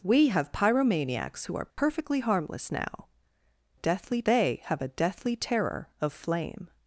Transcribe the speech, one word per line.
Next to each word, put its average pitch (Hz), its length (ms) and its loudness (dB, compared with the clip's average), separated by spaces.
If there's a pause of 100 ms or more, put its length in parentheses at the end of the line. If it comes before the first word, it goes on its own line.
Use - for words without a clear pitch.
"We 269 260 6
have 165 220 0
pyromaniacs 202 920 2
who 165 100 -6
are - 100 -4
perfectly 285 560 -2
harmless 202 500 -2
now - 340 -6 (680)
deathly 190 500 -2
they 208 400 2
have 147 160 -4
a 135 80 -4
deathly 190 480 -2
terror - 540 -4 (100)
of 151 120 -2
flame. 170 560 -6 (180)